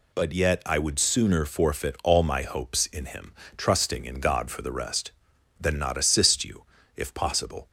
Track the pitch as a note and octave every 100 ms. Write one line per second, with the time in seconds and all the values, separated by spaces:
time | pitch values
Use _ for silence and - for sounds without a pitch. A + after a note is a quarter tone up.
0 | _ - E2+ F2+ F2+ F2+ - D#2 D#2 C#2+
1 | - B2+ A2 E2+ D2 - D#2+ C#2+ D2 -
2 | - F2 E2 C2+ - - - - - F#2
3 | - - - - - - - F#2+ - B1+
4 | B1 C2 C#2+ B1+ - - B1+ B1+ A#1+ -
5 | - _ _ _ _ _ E2 D2 C2+ -
6 | - - F#2+ - - - _ _ _ -
7 | - - D2 - - - -